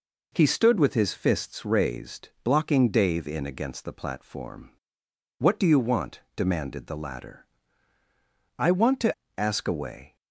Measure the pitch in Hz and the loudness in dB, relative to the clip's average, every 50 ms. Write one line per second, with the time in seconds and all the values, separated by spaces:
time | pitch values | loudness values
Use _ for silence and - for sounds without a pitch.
0 | _ _ _ _ _ _ _ - 160 135 - - - 226 240 190 151 131 - 120 | _ _ _ _ _ _ _ 2 2 2 4 4 4 4 6 4 2 2 4 2
1 | 104 - - - - 143 113 - - - - - - 104 110 107 87 65 60 57 | 0 0 -2 -2 0 0 0 0 -2 -10 -14 -12 -4 0 2 2 2 0 -2 -6
2 | 57 62 - - - - _ _ _ 120 135 151 151 - 156 135 127 113 92 117 | -10 -14 -16 -18 -18 -20 _ _ _ 0 0 0 0 2 2 4 4 4 4 2
3 | 101 92 85 85 78 73 78 78 69 69 65 - 73 69 - - _ - - - | 2 2 0 -2 -4 -4 -6 -4 -6 -6 -6 -6 -8 -8 -8 -10 _ -12 -12 -8
4 | - 76 65 65 - - - 69 62 55 52 53 - - _ _ _ _ _ _ | -8 -8 -8 -8 -12 -14 -12 -12 -10 -10 -12 -16 -18 -20 _ _ _ _ _ _
5 | _ _ _ _ _ _ _ _ 120 175 214 _ 202 170 151 139 117 117 123 98 | _ _ _ _ _ _ _ _ 2 2 2 _ 4 4 4 4 4 2 -2 -2
6 | 69 - - - _ _ _ - 95 92 90 80 73 69 69 69 60 - 78 76 | -2 -6 -10 -20 _ _ _ -2 0 0 0 0 -2 -6 -8 -10 -8 -8 -8 -8
7 | 78 71 64 62 - 55 50 - _ _ _ _ _ _ _ _ _ _ _ _ | -8 -8 -10 -12 -14 -14 -18 -20 _ _ _ _ _ _ _ _ _ _ _ _
8 | _ _ _ _ _ _ _ _ _ _ _ - 120 165 185 180 214 254 269 262 | _ _ _ _ _ _ _ _ _ _ _ -2 0 0 2 4 2 2 2 2
9 | - 202 - _ _ _ _ - 104 107 104 - - - 87 76 71 62 53 64 | 0 -2 -2 _ _ _ _ -2 -2 -2 -2 -2 -4 -4 -4 -4 -6 -8 -10 -14
10 | 67 - _ _ _ _ | -20 -20 _ _ _ _